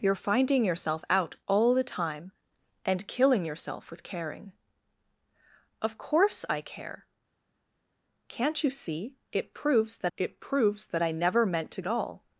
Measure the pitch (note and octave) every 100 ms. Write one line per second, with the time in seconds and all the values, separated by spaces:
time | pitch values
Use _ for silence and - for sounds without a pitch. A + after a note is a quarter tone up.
0 | G3 G3 - A3 C4 C4+ G#3+ E3+ - D#3+
1 | - F#3+ E3+ - - G3+ A#3 B3+ B3+ -
2 | E3 D3+ F3 _ _ _ _ _ - F#3
3 | - - C4+ A#3 E3 D3+ - - - -
4 | - F3 D#3+ - F#3 - _ _ _ _
5 | _ _ _ _ _ _ _ _ A3 -
6 | - D#4 G#4 - - D3+ - - - -
7 | _ _ _ _ _ _ _ _ _ _
8 | _ _ _ - C4 D4+ C4 C4 - D#3
9 | A3+ _ _ G3 - - D4 B3 A3 -
10 | F3+ - F3+ _ - C#4 G#3+ G#3 - E3
11 | E3 D#3+ F3 G#3+ G#3+ E3+ D#3+ - F3 A#3
12 | - E2 _